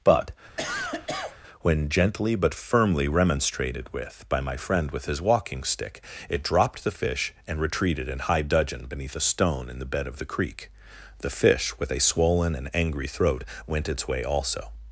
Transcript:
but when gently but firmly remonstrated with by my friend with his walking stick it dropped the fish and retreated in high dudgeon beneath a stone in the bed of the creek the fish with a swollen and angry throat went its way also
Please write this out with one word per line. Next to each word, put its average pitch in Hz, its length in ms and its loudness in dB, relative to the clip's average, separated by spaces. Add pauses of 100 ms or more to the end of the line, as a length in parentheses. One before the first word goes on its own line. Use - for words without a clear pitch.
but - 280 6 (1300)
when 78 280 2
gently 107 440 2
but 87 200 2
firmly 92 540 4
remonstrated 69 840 0
with - 360 -10
by 67 100 0
my 65 160 -4
friend 78 340 0
with 73 160 -6
his 76 160 -2
walking 101 420 2
stick - 380 -6 (280)
it 82 120 -2
dropped - 420 2
the 104 80 0
fish - 420 -4 (120)
and 78 140 -4
retreated 78 500 0
in 65 100 -6
high 85 220 0
dudgeon 73 440 0
beneath 69 300 -8
a 78 60 -4
stone 69 480 0
in 62 100 -10
the 65 60 -6
bed 69 220 -2
of 62 100 -10
the - 80 -6
creek - 460 -6 (480)
the 71 120 -4
fish - 480 2
with 67 140 -4
a 67 100 -2
swollen 85 540 2
and 67 200 -6
angry 73 340 0
throat 69 360 0 (220)
went 80 220 -2
its 73 180 -4
way 67 160 -2
also 69 500 -4 (180)